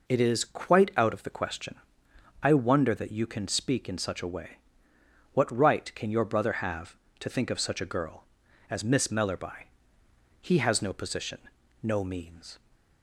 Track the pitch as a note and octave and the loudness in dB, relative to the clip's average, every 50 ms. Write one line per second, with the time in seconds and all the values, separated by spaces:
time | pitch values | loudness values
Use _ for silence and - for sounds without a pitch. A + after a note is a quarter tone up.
0 | _ _ B2+ A#2 B2 A#2 A#2 A2+ - - _ - - - F3 F#3 F#3+ - - - | _ _ 2 2 4 2 2 0 -4 -6 _ -14 2 6 6 6 6 4 4 2
1 | A2+ A2 G#2 - - - - - - - - - - - - - _ _ _ _ | 2 2 2 -4 -10 -12 -4 -4 -4 -4 -4 -10 -10 -14 -14 -16 _ _ _ _
2 | _ _ _ - _ - _ - - C#3+ D#3 C#3 A#2 A#2 C3+ D3 C3+ A#2+ G#2+ - | _ _ _ -20 _ -20 _ -2 2 4 4 4 6 4 4 4 4 2 2 -2
3 | G2 G2 G#2+ G#2+ A2+ - - A2+ G2 F2+ - - - - C3+ G#2+ - - F#2 E2+ | -4 -8 -4 -4 -4 -4 -4 -6 -4 -2 -4 -4 -2 -2 -4 -2 -2 -6 -6 -6
4 | - - F2+ - - F2+ F2 F2 D#2+ - - _ _ _ _ _ _ _ _ _ | -6 -6 -6 -6 -6 -6 -6 -8 -10 -12 -18 _ _ _ _ _ _ _ _ _
5 | _ _ _ _ _ _ _ C3 D3 - A#2+ A2+ D3 D3+ B2 - - - _ - | _ _ _ _ _ _ _ 2 2 2 2 4 6 6 6 4 -2 -10 _ -6
6 | - G#2+ G#2+ A2+ A2 G2+ A2 G#2+ G#2+ A2+ G2 - G#2 F#2 E2+ E2 F2 - - _ | -4 -2 0 0 0 2 0 0 0 0 -2 -2 -4 -4 -4 -6 -10 -14 -18 _
7 | _ _ _ _ - A2+ - C3 A#2+ - G2+ - - - G#2 - F#2+ - - F#2 | _ _ _ _ -10 -4 -2 -2 -2 -2 -2 -4 -2 -4 -4 -6 -6 -4 -4 -4
8 | E2 D#2 D#2 - _ _ _ _ _ _ _ _ _ _ A2+ F#2+ G2 A2+ C3+ C3+ | -4 -6 -10 -18 _ _ _ _ _ _ _ _ _ _ -6 -4 0 2 2 2
9 | - - G#2+ A2 A2 G2 F2+ - E2 E2+ - - - _ _ _ _ _ _ _ | 2 0 0 0 0 0 -2 -6 -8 -12 -12 -16 -20 _ _ _ _ _ _ _
10 | _ _ _ _ _ _ _ _ - - F#3 D3+ A#2 B2 A2 - A2 F#2+ E2+ - | _ _ _ _ _ _ _ _ -2 2 2 2 4 2 0 0 -2 -4 -6 -6
11 | - - - F2 - - - - _ - _ _ _ _ _ _ - A2 G#2+ G2+ | -8 -8 -8 -8 -8 -8 -12 -14 _ -20 _ _ _ _ _ _ -4 -2 -2 -2
12 | F#2+ F#2 F#2 F2+ E2 E2+ F2 E2 - - - - _ _ _ _ _ _ _ _ | -2 -4 -6 -8 -10 -12 -18 -20 -20 -20 -20 -20 _ _ _ _ _ _ _ _